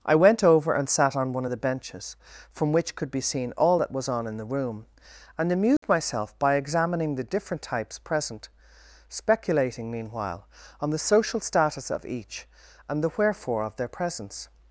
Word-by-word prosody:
I 155 - +5
went 200 +6 +7
over 160 -2 +7
and 140 -1 -1
sat 140 -2 +4
on 130 -1 0
one 130 0 -3
of 125 - -3
the 125 - -4
benches, 130 -1 -5 0.4
from 155 -1 0
which 165 +2 +1
could - - -6
be 135 - -2
seen 130 -2 -2
all 175 +1 +4
that - - -1
was 135 0 -4
on 120 -3 -2
in 110 0 -7
the 110 - -8
room, 120 -4 -4 0.5
and 170 +2 +1
amused 225 +12 +3
myself 105 -10 0
by 140 0 +3
examining 160 +1 0
the 130 - -4
different 190 -3 -5
types 110 - -5
present, 150 -9 -4 0.6
speculating, 135 - 0
meanwhile, 110 -5 -7 0.3
on 145 +1 -2
the 155 - -1
social 215 +4 +3
status 150 -8 +1
of - - -5
each 120 -5 -9 0.4
and 145 +3 -2
the 165 -1 0
wherefore 155 - 0
of 110 0 -7
their 125 -1 -4
presence. 115 - -7
140 Hz, 185 wpm, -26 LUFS, 120-165 Hz, 0.6 s, went